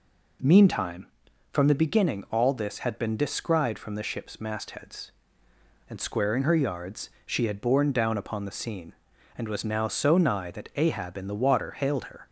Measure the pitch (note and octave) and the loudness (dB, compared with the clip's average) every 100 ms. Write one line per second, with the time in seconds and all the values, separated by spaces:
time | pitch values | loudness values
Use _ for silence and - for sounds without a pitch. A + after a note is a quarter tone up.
0 | _ _ _ _ C3 F#3+ G3+ - F2+ F2 | _ _ _ _ 6 8 8 4 -4 -8
1 | - _ _ _ _ - C#3+ C#3+ D#3 A3 | -16 _ _ _ _ 2 4 4 2 2
2 | F#3 G2+ - A2+ B2+ B2+ G#2 - B2 A2+ | 2 0 -2 0 2 0 -4 -4 -6 -4
3 | A2 A2 C#3+ - - E3 C3 G#2+ - G#2 | -4 -2 -2 -4 0 0 0 -4 -8 -8
4 | - - - - A2 G#2+ - - - - | -6 -8 -10 -10 -6 -6 -8 -14 -16 -18
5 | - _ _ _ _ _ _ _ _ A#2 | -18 _ _ _ _ _ _ _ _ -12
6 | - A#2 G#2 A#2+ C3+ E3 A#2+ F2 F2+ G#2+ | -4 0 0 2 2 2 0 -2 -8 -10
7 | - _ - - A2+ G2+ A#2+ C3+ C#3+ B2+ | -14 _ -6 -2 -2 0 2 2 2 2
8 | A2+ G#2+ - G#2 G2 - - G2+ E2+ _ | 0 0 -4 -6 -6 -8 -8 -8 -12 _
9 | _ _ _ - A2+ G#2 G#2+ A2 A2 - | _ _ _ -8 -6 -4 -2 -2 -2 0
10 | D3 F3+ D#3 G2+ F2+ G#2 - - D#3+ A2 | 4 4 4 0 -4 -10 -8 -2 -2 -2
11 | F2+ F#2+ F#2+ G2+ C3 A#2+ E2 - C#3 D3 | -6 -8 -6 0 2 2 0 -4 -2 -2
12 | - - - | -6 -18 -20